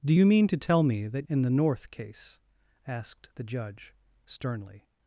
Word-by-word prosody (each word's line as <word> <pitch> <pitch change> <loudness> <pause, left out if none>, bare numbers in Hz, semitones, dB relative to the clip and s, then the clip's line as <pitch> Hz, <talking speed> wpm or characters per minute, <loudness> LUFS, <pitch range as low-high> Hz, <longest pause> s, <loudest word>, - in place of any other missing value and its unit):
"Do 155 +3 +3
you 190 +3 +7
mean 210 +1 +6
to 180 -3 -1
tell 165 +2 +3
me 105 -6 -1
that 135 +6 -7
in 140 -4 0
the 125 - +1
North 140 -1 0
case?" - - -14 0.5
asked 120 -3 -11
the 125 - -10
judge 110 -3 -10 0.3
sternly. 105 -5 -9
130 Hz, 180 wpm, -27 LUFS, 110-160 Hz, 0.5 s, you